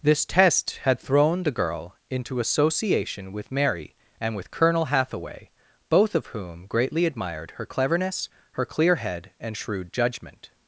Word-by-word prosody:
This 150 0 +4
test 185 0 +5
had 130 -3 +1
thrown 150 +6 +3
the 155 - +1
girl 85 - -4
into 130 0 -4
association 145 - +1
with 105 +4 -9
Mary 130 - -1 0.2
and 110 0 -2
with 95 - -9
Colonel 165 0 +3
Hathaway, 130 -2 -2 0.4
both 210 -1 +5
of 165 - 0
whom 90 -6 -10
greatly 130 - +1
admired 90 - -5
her - - -8
cleverness, 170 +8 0 0.3
her 130 - -1
clear 170 +6 +3
head 95 - -6
and 110 -2 -6
shrewd 95 -6 -5
judgment. 120 0 -3
130 Hz, 150 wpm, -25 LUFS, 100-160 Hz, 0.4 s, test